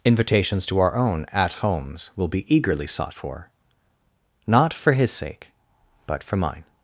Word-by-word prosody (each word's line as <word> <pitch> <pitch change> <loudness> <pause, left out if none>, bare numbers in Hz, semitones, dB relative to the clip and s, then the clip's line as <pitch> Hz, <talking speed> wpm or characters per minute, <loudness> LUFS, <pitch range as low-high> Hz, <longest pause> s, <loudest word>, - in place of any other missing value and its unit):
Invitations 110 -5 +3
to 95 0 -1
our 90 -1 +3
own 115 -11 -1
'At 95 -2 -1
Homes' 85 -5 -4
will 90 -2 -2
be 95 +3 -4
eagerly 145 - +2
sought - - -1
for - - -12 1.0
not 120 +9 +5
for 150 -3 +2
his 130 -5 +2
sake, - - -2 0.6
but - - -6
for 105 - -3
mine. 85 -5 -4
100 Hz, 160 wpm, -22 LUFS, 90-120 Hz, 1.0 s, not